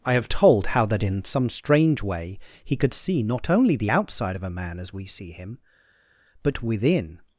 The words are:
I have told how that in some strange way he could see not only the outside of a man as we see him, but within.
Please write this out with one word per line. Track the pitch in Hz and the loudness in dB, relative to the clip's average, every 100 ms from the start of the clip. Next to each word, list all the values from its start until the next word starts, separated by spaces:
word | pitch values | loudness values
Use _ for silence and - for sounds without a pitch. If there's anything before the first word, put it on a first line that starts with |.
I | - | 0
have | 123 113 | -2 0
told | - 196 110 - | 4 6 6 4
how | 127 110 | 2 2
that | 104 | 0
in | 98 95 - | 0 -2 -2
some | 135 120 | -2 0
strange | - - 147 160 139 | -2 2 4 4 2
way | 101 87 85 98 - - | -2 -4 -6 -12 -16 -20
he | - 139 | -6 0
could | 139 | 0
see | - - 175 | 0 0 0
not | 107 123 - | 0 -2 0
only | 190 254 123 | 2 4 2
the | 104 | 2
outside | 147 208 - 98 | 0 0 -4 -4
of | 92 | -4
a | 92 | -8
man | 90 87 87 | -6 -8 -8
as | 90 | -10
we | 98 95 | -10 -8
see | - 90 | -8 -8
him, | 82 92 123 _ _ _ _ _ _ _ _ | -14 -14 -16 _ _ _ _ _ _ _ _
but | 143 - | -4 -2
within. | 117 110 123 175 80 85 - | -4 0 2 2 -2 -14 -20